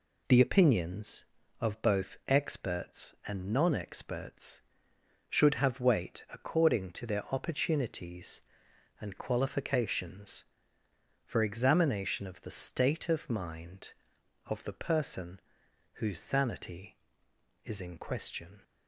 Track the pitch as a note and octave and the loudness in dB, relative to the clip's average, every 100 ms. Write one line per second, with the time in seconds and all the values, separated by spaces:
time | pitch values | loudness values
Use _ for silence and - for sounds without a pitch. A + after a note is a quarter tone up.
0 | _ _ _ B2 B2 - E3+ G#2 E2 G2 | _ _ _ 6 8 8 6 6 0 -6
1 | A2 - - _ _ - A2+ - A2+ G2 | -8 -12 -14 _ _ -2 -2 2 2 2
2 | F#2 - - C#3 - - G2 F2 - - | 0 -10 2 2 2 -6 -2 -2 -4 -12
3 | - - - G2+ F#2 A#2+ E3+ A2 - - | -12 -12 -8 -6 0 2 2 0 -2 -10
4 | - E2 F2 _ - - _ _ _ _ | -8 -8 -8 _ -14 -14 _ _ _ _
5 | _ _ _ - D3 C#3 C3+ B2 B2 G2 | _ _ _ 4 4 6 0 4 4 4
6 | F2+ - - - - D#3+ D#3+ A#2+ F#2 - | 0 -14 -14 -12 -2 4 4 4 -2 -8
7 | A2+ G#2 - C#3 - D3+ - D3+ B2 - | -4 -4 -2 -4 -2 -4 0 0 0 -4
8 | F2 F2 - - _ _ _ _ _ _ | -8 -10 -10 -12 _ _ _ _ _ _
9 | G#2 - - B2 C3 - - B2+ A2+ - | -10 -8 -2 0 2 -2 0 0 0 -4
10 | F2 G2 G2+ - - _ _ _ _ _ | -6 -12 -12 -14 -14 _ _ _ _ _
11 | _ _ _ A#2 G#2+ G#2 B2+ E3 D#3 G#2 | _ _ _ -2 0 0 2 4 4 0
12 | G2 - G2 F#2 F2+ - - - B2+ D#3+ | -2 -6 -8 -10 -6 -4 -2 2 0 0
13 | - D#3+ - A2 E2+ E2 E2+ F#2+ - - | -2 -2 0 -4 -2 -8 -12 -14 -18 -20
14 | _ _ _ _ - A2 - - - D#3+ | _ _ _ _ -6 -6 -4 -8 0 0
15 | C#3+ - F2 F#2+ _ _ _ _ _ - | 0 -4 -8 -12 _ _ _ _ _ -4
16 | A2 F2+ - C3+ C3 F2 - F2 F#2+ _ | -2 0 0 2 0 -2 -8 -10 -14 _
17 | _ _ _ _ _ _ - G#2 F2+ E2+ | _ _ _ _ _ _ -6 -6 -6 -8
18 | - A#2+ - - E2+ G#2 _ _ | -6 -4 -4 -8 -12 -20 _ _